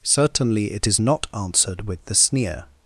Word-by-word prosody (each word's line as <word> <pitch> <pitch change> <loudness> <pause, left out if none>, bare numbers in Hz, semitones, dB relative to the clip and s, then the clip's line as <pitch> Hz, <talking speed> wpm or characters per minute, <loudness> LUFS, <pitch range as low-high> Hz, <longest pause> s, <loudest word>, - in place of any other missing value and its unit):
Certainly 120 -8 +1
it 105 +2 -3
is 105 0 +2
not 140 +8 -1
answered 95 -1 -1
with 90 -4 -10
the 110 - -10
sneer. 120 -1 +2
105 Hz, 170 wpm, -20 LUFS, 100-125 Hz, -, is